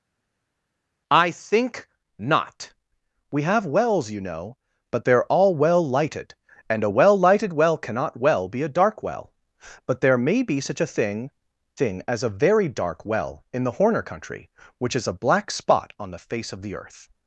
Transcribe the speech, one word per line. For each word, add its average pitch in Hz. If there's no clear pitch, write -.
"I 170
think -
not. 117
We 143
have 196
wells, 165
you 104
know, 90
but 117
they're 123
all 185
well 165
lighted, 127
and 110
a 104
well 165
lighted 190
well 160
cannot 127
well 117
be 123
a 160
dark 180
well. -
But 131
there 131
may 170
be 147
such -
a 165
thing 110
thing 98
as 120
a 123
very 170
dark 87
well 98
in 127
the 123
Horner 190
Country, -
which 123
is 123
a 95
black 170
spot -
on 98
the 85
face 117
of 98
the 92
earth." -